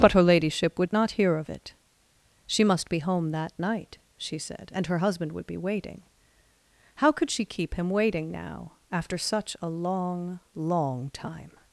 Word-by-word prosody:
But 210 -1 +10
her 185 -2 +9
ladyship 165 -1 +5
would 180 +2 +2
not 220 +1 +3
hear 190 -6 +4
of 155 -1 -5
it; - - -11 0.7
she 220 - +4
must 190 -6 +4
be 170 - 0
home 170 -1 0
that 160 +1 -4
night, 215 +5 -3 0.2
she 155 - -6
said, 150 - -10
and 190 -2 -2
her 175 -1 0
husband 175 -5 0
would - - -8
be - - -8
waiting. 195 +1 -5 0.9
How 295 +3 +6
could 330 +2 0
she 230 - 0
keep 175 -3 -5
him 175 0 -2
waiting 200 -6 +1
now, 165 - -10 0.2
after 180 0 -3
such 215 +4 -1
a 170 - -4
long, 180 +1 -3 0.2
long 145 -5 -1
time? - - -11
175 Hz, 180 wpm, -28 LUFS, 165-200 Hz, 0.9 s, But